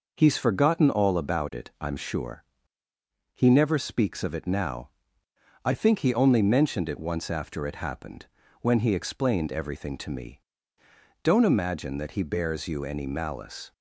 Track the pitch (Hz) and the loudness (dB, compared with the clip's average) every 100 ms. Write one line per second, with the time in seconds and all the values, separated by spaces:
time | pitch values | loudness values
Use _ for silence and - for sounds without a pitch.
0 | _ - 156 - 120 98 143 165 147 104 | _ 4 4 4 0 2 2 4 4 4
1 | 101 90 71 85 71 60 - _ 73 71 | 2 2 0 -2 -2 -8 -12 _ -6 -6
2 | - 87 60 55 _ _ _ _ _ _ | -4 -6 -6 -12 _ _ _ _ _ _
3 | _ _ _ _ 127 131 147 151 - - | _ _ _ _ 6 6 4 0 -2 0
4 | 101 - 87 76 87 95 85 60 64 _ | 0 0 -6 -4 -2 -2 -2 -6 -12 _
5 | _ _ _ _ _ _ 123 123 220 226 | _ _ _ _ _ _ -4 2 2 2
6 | 131 117 135 120 101 127 151 - 78 73 | 0 4 4 4 4 4 2 0 -4 -4
7 | 80 82 - 80 71 80 71 - 76 62 | -4 -4 -4 -6 -6 -6 -6 -6 -8 -8
8 | - 50 - _ _ _ 120 120 113 92 | -14 -16 -20 _ _ _ 0 2 2 0
9 | - - 131 98 78 71 73 71 76 67 | -2 -4 0 0 -2 -4 -6 -6 -8 -8
10 | - 67 60 65 _ _ _ _ _ _ | -6 -8 -8 -16 _ _ _ _ _ _
11 | _ _ - 214 226 113 90 87 69 71 | _ _ 0 4 4 4 2 -4 -6 -6
12 | 76 - 78 87 82 78 - 73 69 73 | -6 -4 -4 -2 -2 -4 -4 -4 -4 -6
13 | 69 71 80 65 - - - _ | -4 -4 -6 -8 -12 -16 -18 _